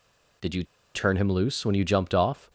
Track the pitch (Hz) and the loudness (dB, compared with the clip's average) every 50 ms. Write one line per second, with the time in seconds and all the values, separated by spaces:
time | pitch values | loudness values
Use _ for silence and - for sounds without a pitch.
0 | _ _ _ _ _ _ _ _ - 87 87 90 87 _ _ _ _ _ _ - | _ _ _ _ _ _ _ _ -8 -6 -6 -6 -8 _ _ _ _ _ _ -2
1 | - 101 95 92 104 98 92 92 98 131 - - - 113 101 98 95 82 104 95 | 0 0 2 2 0 0 2 0 0 0 -2 -4 -2 0 0 0 2 2 0 0
2 | 92 - - 95 90 120 139 - - _ | 0 0 2 2 2 0 -2 -8 -14 _